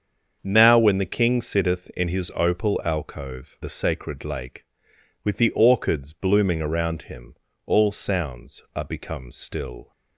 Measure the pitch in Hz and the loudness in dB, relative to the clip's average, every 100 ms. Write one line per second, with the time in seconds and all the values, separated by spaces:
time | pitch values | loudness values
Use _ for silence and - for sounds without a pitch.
0 | _ _ _ _ 98 107 117 120 113 95 | _ _ _ _ 0 6 8 8 6 2
1 | 95 - 120 123 - 101 90 90 - - | -2 0 2 2 2 0 2 -2 -4 -4
2 | 87 92 85 - 87 87 107 98 - 78 | -2 0 -2 0 0 0 -2 0 0 -2
3 | - - 67 64 65 _ 71 - 90 82 | -4 -10 -8 -10 -14 _ -6 -2 -2 -2
4 | - 69 78 69 64 - _ _ _ _ | -6 -8 -6 -6 -8 -14 _ _ _ _
5 | _ _ 104 - 117 - 117 127 - 78 | _ _ -4 2 2 4 4 4 0 -2
6 | 69 - 92 101 98 82 78 82 82 82 | -4 -6 2 2 2 0 -2 -2 -2 -4
7 | - 64 58 _ _ _ - 101 107 - | -10 -14 -16 _ _ _ 0 2 2 0
8 | - 92 76 62 57 - _ - 73 80 | 0 0 -2 -8 -14 -18 _ -8 -6 -8
9 | - 76 64 - - 80 65 62 60 _ | -6 -8 -6 -8 -6 -6 -6 -10 -16 _
10 | _ | _